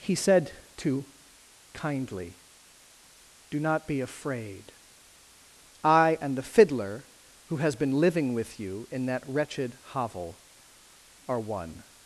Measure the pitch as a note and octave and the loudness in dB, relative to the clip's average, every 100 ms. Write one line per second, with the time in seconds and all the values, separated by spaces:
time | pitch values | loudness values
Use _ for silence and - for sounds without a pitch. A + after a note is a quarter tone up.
0 | - F3+ - F#3 D3 - - - D#3 C3+ | 0 2 6 6 4 -10 -18 -4 -2 -2
1 | C3+ - - - - - - - D3+ C#3 | -4 -20 -20 -20 -20 -20 -18 -8 -4 -4
2 | B2 F#2+ E2+ - - - - - - - | -4 -6 -10 -12 -20 -20 -20 -20 -20 -20
3 | - - - - - D3+ D#3 D#3 - C#3 | -20 -20 -20 -20 -6 -2 0 0 -2 -4
4 | B2 - D3 B2 G#2+ G2 - - - - | -4 -6 -6 -6 -8 -12 -16 -20 -20 -20
5 | - - - - - - - - D#3 D#3+ | -20 -20 -20 -20 -20 -20 -20 -2 4 6
6 | D#3+ D#3+ C#3+ C3 B2+ - F#3+ C3 G2 A2 | 6 2 -2 -4 2 6 6 4 -4 -8
7 | - - - - - D#3 D#3+ A#2 C#3+ C3+ | -14 -20 -20 -20 -8 -2 0 0 0 4
8 | F3 E3+ C3+ A#2 A2 - G2 G2 A#2+ C3 | 4 2 0 -2 -4 -8 -8 -8 -8 -6
9 | B2+ B2+ C#3+ C3+ D3 - B2 B2 - C#3 | -4 -4 -4 -4 -2 -4 -6 -8 -8 -4
10 | A#2+ F#2 E2+ - - - - - - - | -4 -6 -8 -10 -20 -20 -20 -20 -20 -20
11 | - - - B2 A2 G2+ E2+ E2 - - | -20 -16 -4 -4 -2 -6 -6 -12 -18 -20